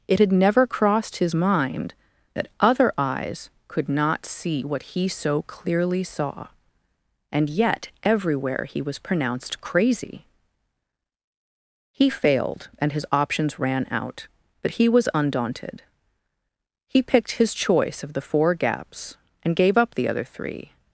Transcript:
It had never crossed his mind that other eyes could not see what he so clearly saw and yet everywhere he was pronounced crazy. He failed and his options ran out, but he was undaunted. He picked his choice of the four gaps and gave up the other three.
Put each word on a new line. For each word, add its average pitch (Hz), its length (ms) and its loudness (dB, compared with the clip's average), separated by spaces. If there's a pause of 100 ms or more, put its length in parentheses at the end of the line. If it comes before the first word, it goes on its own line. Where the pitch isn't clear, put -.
It 190 120 4
had 202 120 6
never 202 360 6
crossed 214 500 0
his 170 180 0
mind 165 600 0 (400)
that - 140 -4 (120)
other 247 360 4
eyes - 540 -4 (180)
could 143 200 -4
not 151 380 0
see 156 380 -4
what 147 180 -4
he 185 260 -4
so 151 340 -2
clearly 180 640 -2
saw - 440 -6 (840)
and 151 160 0
yet 180 420 0 (120)
everywhere 160 600 0
he - 180 -6
was 143 160 -6
pronounced 127 640 -4
crazy. - 640 -2 (1700)
He 269 180 2
failed - 600 -2 (100)
and 151 120 0
his 147 200 -6
options 147 480 -2
ran 131 320 -2
out, 113 340 -8 (360)
but - 100 -4
he 233 160 2
was 233 260 4
undaunted. 139 680 -2 (1040)
He 262 160 2
picked - 280 2
his 226 220 2
choice - 480 0
of 151 120 -12
the - 80 -4
four 160 340 2
gaps - 600 -6 (280)
and 170 100 0
gave 185 240 4
up 233 160 2
the 123 140 -2
other 113 160 -4
three. - 480 -12 (220)